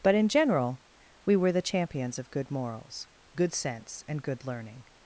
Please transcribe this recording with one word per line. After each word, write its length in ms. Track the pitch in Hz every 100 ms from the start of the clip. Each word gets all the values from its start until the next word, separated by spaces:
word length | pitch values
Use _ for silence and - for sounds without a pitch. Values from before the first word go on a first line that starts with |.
But 120 | 196
in 120 | 208 214
general 540 | 285 311 156 123 127 _ _ - -
we 100 | -
were 160 | 202 185
the 100 | 180
champions 560 | - 185 170 143 123 123
of 140 | 123
good 180 | 143 135
morals, 580 | 139 123 110 - - - _ -
good 180 | - 175
sense, 500 | - 143 113 - - -
and 160 | 151
good 220 | 143 127
learning. 380 | 131 120 110 123 - -